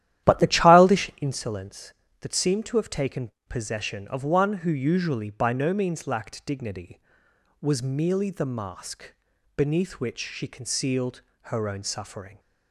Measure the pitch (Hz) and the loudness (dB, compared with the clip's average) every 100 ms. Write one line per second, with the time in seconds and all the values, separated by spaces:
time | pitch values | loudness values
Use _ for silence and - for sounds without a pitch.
0 | _ _ - - 175 - 170 175 185 196 | _ _ 2 4 2 6 10 10 10 4
1 | - - 143 - 123 101 98 - - _ | -2 -6 -6 -4 -6 -6 -10 -16 -20 _
2 | _ _ - - 180 202 220 233 - - | _ _ -6 -2 0 -2 0 -2 -2 -4
3 | 135 135 117 _ _ 127 107 107 - 104 | -4 -4 -8 _ _ -8 -4 -6 -6 -8
4 | 101 131 143 180 196 202 165 147 135 180 | -8 -6 0 2 2 0 -2 0 2 2
5 | 175 123 104 104 120 127 147 202 190 165 | 0 -2 -4 0 0 2 0 0 -2 -4
6 | - 117 101 - - 135 117 92 87 - | -4 -4 -6 -12 -8 -6 -6 -10 -14 -20
7 | _ _ _ _ _ _ 143 139 131 139 | _ _ _ _ _ _ 0 0 0 -2
8 | 170 190 202 185 139 120 98 90 - - | 0 0 -2 -2 -4 -2 -6 -10 -14 -16
9 | - _ _ _ _ - 143 160 190 - | -18 _ _ _ _ -2 0 0 -2 -4
10 | 120 - - - 135 - 117 - 139 127 | -8 -6 -12 -10 -12 -10 -6 -4 -2 -2
11 | 127 - _ _ - 117 107 98 98 - | -2 -8 _ _ -8 -4 -4 -4 -8 -8
12 | 98 107 98 98 _ _ _ | -10 -14 -16 -20 _ _ _